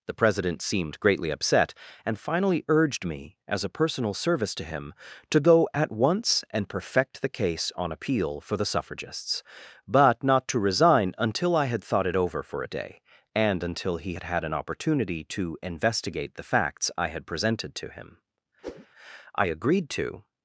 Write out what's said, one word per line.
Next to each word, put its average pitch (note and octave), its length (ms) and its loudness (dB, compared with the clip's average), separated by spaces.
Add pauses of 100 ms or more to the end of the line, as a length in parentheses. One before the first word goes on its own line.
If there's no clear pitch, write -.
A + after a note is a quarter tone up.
The - 60 -8
President F#2+ 480 2
seemed E2 380 -4
greatly E2+ 300 2
upset E2 440 2 (320)
and G#2+ 120 -2
finally F3+ 500 0
urged D#3 380 2
me D2+ 320 -8 (100)
as G2+ 160 -2
a G2 60 -4
personal B2+ 440 -2
service D3 420 -2
to - 80 -8
him D2+ 300 -8 (360)
to D#3 100 4
go E3 340 8
at D3 180 0
once D3+ 580 2
and G#2 200 -4
perfect - 520 -2
the - 80 -2
case F2 460 -2
on F2 160 -2
appeal D#2 500 -2
for - 160 -4
the G2+ 80 0
suffragists, - 760 -6 (440)
but C3 360 6
not C3+ 260 4
to B2+ 100 0
resign G#2 580 4
until E3+ 380 0
I D3 100 2
had A#2+ 180 -2
thought F#2+ 240 0
it F2 80 -2
over F2 260 0
for C#2 220 -6
a B1+ 60 -8
day, A1+ 340 -10 (340)
and G#2 260 2
until F2 360 -4
he E2+ 160 -8
had E2+ 120 -8
had E2 220 -4
an D#2 80 -4
opportunity E2 720 -4
to E2+ 380 -6
investigate E2+ 720 -4
the - 80 -12
facts - 540 -2
I E2+ 120 -2
had D#2+ 180 -10
presented G#2+ 500 -2
to - 120 -10
him. - 300 -18 (1160)
I G2 120 0
agreed B2 440 0
to D#2 400 -8 (140)